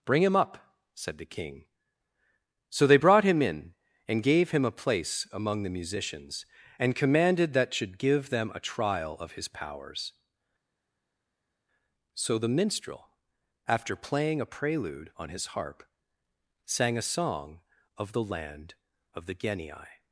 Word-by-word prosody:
"Bring 145 +8 +4
him 195 0 +5
up," 195 - 0 0.2
said - - -8
the - - -13
King. 70 -2 -11 1.0
So 145 - +4
they 145 0 +11
brought 190 +9 +9
him 185 -6 +4
in, 85 - -2 0.3
and 110 0 -1
gave 165 +4 +5
him 150 -4 +3
a 115 - 0
place - - -2
among 105 +1 -3
the 100 - -5
musicians, 85 -5 -6 0.3
and 125 0 +2
commanded 165 +2 +4
that 130 -2 +2
should 95 -5 -4
give 140 +1 +1
them 110 -4 -2
a - - -9
trial - - -3
of - - -11
his - - -7
powers. 75 -2 -9 2.0
So 115 - 0
the 115 +1 -2
minstrel, 200 - -2 0.5
after - - -1
playing 150 +1 -1
a - - -3
prelude 145 - -5
on - - -11
his - - -7
harp, - - -7 0.8
sang 120 -1 +1
a 110 - -2
song 85 - -3 0.3
of 105 0 -8
the 120 -1 -1
land 80 -6 -10 0.4
of 85 0 -12
the 95 - -7
Genii. 90 -6 -6
120 Hz, 145 wpm, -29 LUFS, 90-150 Hz, 2.0 s, they